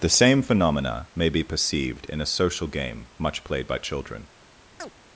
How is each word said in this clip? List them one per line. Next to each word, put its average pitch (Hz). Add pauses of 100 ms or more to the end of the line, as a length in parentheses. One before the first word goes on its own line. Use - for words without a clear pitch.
The 82
same 131
phenomena 73
may 82
be 78
perceived 69
in 76
a 76
social 87
game 64 (100)
much 78
played 67
by 64
children. 65 (840)